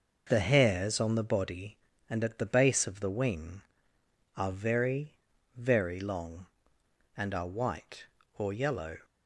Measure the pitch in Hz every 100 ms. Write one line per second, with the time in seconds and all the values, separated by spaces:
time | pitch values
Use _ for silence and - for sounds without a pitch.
0 | _ _ - 113 92 143 120 90 101 -
1 | 113 113 107 104 95 90 104 _ _ _
2 | _ 113 110 - 104 123 131 - - 92
3 | 98 104 131 85 80 95 _ _ _ _
4 | _ _ _ - 95 95 110 117 127 135
5 | 151 _ _ _ _ - 120 117 90 90
6 | 101 92 82 85 92 _ _ _ _ _
7 | _ - 101 95 87 101 123 80 _ -
8 | - _ _ - 104 104 143 113 80 82
9 | _ _